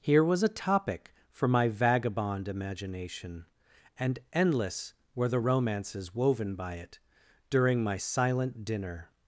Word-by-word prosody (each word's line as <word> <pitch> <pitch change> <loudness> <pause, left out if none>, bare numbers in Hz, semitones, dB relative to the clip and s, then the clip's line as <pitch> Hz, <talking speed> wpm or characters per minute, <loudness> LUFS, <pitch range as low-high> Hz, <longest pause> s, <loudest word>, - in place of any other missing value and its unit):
Here 150 0 +7
was 180 +2 +3
a 220 - +5
topic 195 -1 -1 0.2
for 135 - -1
my 120 -1 +5
vagabond 110 -3 +1
imagination, 95 -3 -8 0.5
and 130 -1 -1 0.2
endless 150 - +1 0.2
were 125 0 +1
the 125 +1 +1
romances 110 -6 -1
woven 120 -6 +1
by 90 -1 -7
it 85 0 -14 0.5
during 125 -2 +4
my 100 -3 -1
silent 125 +1 0
dinner. 90 -6 -6
115 Hz, 130 wpm, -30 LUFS, 95-130 Hz, 0.5 s, Here